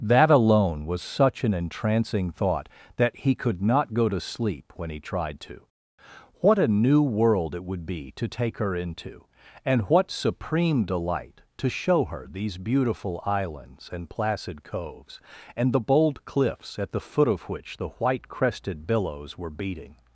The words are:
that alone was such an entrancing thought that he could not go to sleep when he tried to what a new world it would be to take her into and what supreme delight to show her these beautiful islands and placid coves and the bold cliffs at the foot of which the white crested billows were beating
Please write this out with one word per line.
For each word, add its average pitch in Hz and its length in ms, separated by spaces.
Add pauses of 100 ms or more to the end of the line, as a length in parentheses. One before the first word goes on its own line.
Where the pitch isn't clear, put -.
that 123 300
alone 107 560
was 87 120
such - 440
an 113 100
entrancing 95 760
thought 82 360 (280)
that 120 220
he 135 180
could 95 260
not 117 320
go 113 160
to 95 100
sleep 95 560
when 82 140
he 80 100
tried 78 420
to - 260 (720)
what 202 180
a 175 100
new 123 360
world 107 500
it 90 100
would 90 220
be 80 280
to - 140
take 117 300
her 98 180
into - 520 (360)
and 127 200
what 170 260
supreme 151 760
delight 85 580 (140)
to 131 120
show 165 360
her 73 220
these 90 300
beautiful 104 680
islands 80 680
and 85 160
placid 104 540
coves - 580 (340)
and 123 160
the 127 80
bold 147 460
cliffs - 540
at 101 140
the 104 80
foot - 260
of 101 200
which 80 300
the 87 120
white 127 380
crested 90 600
billows 78 500
were 85 140
beating 76 460 (180)